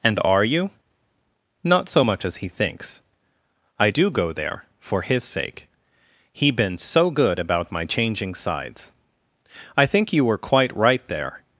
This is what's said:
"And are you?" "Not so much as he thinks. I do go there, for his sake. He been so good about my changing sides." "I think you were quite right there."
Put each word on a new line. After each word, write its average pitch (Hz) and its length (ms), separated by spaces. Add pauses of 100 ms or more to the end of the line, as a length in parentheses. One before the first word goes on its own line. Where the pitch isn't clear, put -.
"And 107 200
are 95 200
you?" 165 280 (920)
"Not 175 260
so 147 140
much 107 220
as 90 140
he 95 100
thinks. - 540 (760)
I 104 120
do 160 220
go 90 220
there, - 340 (120)
for 95 240
his 123 220
sake. - 440 (640)
He 139 180
been 104 280
so 170 320
good 117 300
about 87 320
my 85 140
changing 107 480
sides." 69 580 (840)
"I 139 100
think 208 260
you 147 140
were 107 120
quite - 380
right 120 320
there." 73 340 (180)